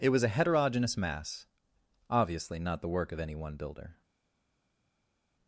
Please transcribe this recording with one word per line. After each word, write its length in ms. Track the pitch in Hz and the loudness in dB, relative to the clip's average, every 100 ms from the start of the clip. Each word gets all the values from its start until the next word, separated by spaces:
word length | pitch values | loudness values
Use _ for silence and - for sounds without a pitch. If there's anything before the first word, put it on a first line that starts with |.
It 80 | 135 | 4
was 140 | 131 | 4
a 60 | 117 | 4
heterogeneous 680 | 107 170 156 139 123 120 - | 4 4 4 4 2 0 0
mass, 480 | 87 76 78 - - _ _ _ _ _ _ | -2 -4 -8 -14 -16 _ _ _ _ _ _
obviously 480 | 120 95 82 - 82 | 2 2 0 -6 -4
not 240 | 87 82 | -2 -2
the 60 | 85 | -2
work 240 | 87 82 | -2 -2
of 80 | 80 | -4
any 160 | 80 | -6
one 200 | 76 78 | -6 -8
builder. 420 | 73 73 71 85 - _ _ _ _ _ _ _ _ _ _ _ _ _ _ | -6 -8 -8 -14 -18 _ _ _ _ _ _ _ _ _ _ _ _ _ _